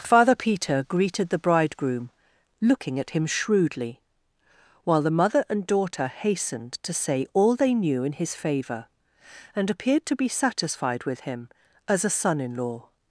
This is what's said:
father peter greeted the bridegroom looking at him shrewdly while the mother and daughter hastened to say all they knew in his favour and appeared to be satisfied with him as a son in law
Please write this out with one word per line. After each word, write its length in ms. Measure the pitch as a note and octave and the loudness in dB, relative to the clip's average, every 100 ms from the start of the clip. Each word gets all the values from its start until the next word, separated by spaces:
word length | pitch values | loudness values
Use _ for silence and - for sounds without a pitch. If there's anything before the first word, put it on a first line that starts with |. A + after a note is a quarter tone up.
father 340 | - A#3 A#3+ | 6 6 6
peter 480 | B3 A3+ G3+ - C3+ | 4 0 -2 0 0
greeted 460 | C3+ F3 G3 - F3+ | 0 0 0 -2 -2
the 100 | E3+ | 0
bridegroom 680 | F3 E3 D#3+ - C#3 B2 A#2+ _ _ _ _ _ | 2 2 2 -2 -2 -2 -6 _ _ _ _ _
looking 400 | A3+ C4+ - C3 | 2 2 0 -4
at 120 | - | -2
him 140 | E3 | -2
shrewdly 760 | D#3+ - - G#3 E3 C3+ A#2+ A#2+ _ _ _ _ _ _ _ _ | -2 -2 2 2 2 -2 -8 -10 _ _ _ _ _ _ _ _
while 180 | - D#3 | 0 2
the 160 | D3+ D#3+ | 4 2
mother 280 | G3 D4 - | 4 2 0
and 180 | G#3 | -4
daughter 420 | F3+ G3+ F#3+ - C3 | 0 0 0 -4 -6
hastened 680 | - G#3+ F#3+ - A#2+ A#2+ - | -2 -2 -2 -4 -8 -10 -12
to 80 | - | -8
say 340 | E3+ - C3+ C3+ | -6 -2 -2 0
all 240 | G3 G#3+ | 2 2
they 180 | B3 C4+ | 4 2
knew 300 | A#3+ E3+ C3 | 2 2 0
in 100 | C3+ | -2
his 220 | D3 E3+ | -4 -6
favour 520 | - E3 C#3 - A#2 - _ _ _ - - - | -4 -2 -2 -4 -10 -10 _ _ _ -20 -20 -10
and 140 | - G3 | -4 -2
appeared 360 | - B3+ D4 - | -2 0 0 0
to 80 | |
be 120 | C#4 B3+ | -2 -2
satisfied 800 | - C4 - D#3 - C3 A#2+ | 0 -2 -2 -6 -4 -2 -2
with 160 | - B2+ | -4 -6
him 260 | - A#2+ A#2+ _ _ _ - | -6 -8 -10 _ _ _ -2
as 160 | F#3+ | 0
a 60 | G#3 | 0
son 320 | - G3+ D#3 | 0 0 0
in 140 | B2+ | -2
law 340 | A#2+ B2 A#2 - _ _ | -4 -4 -6 -14 _ _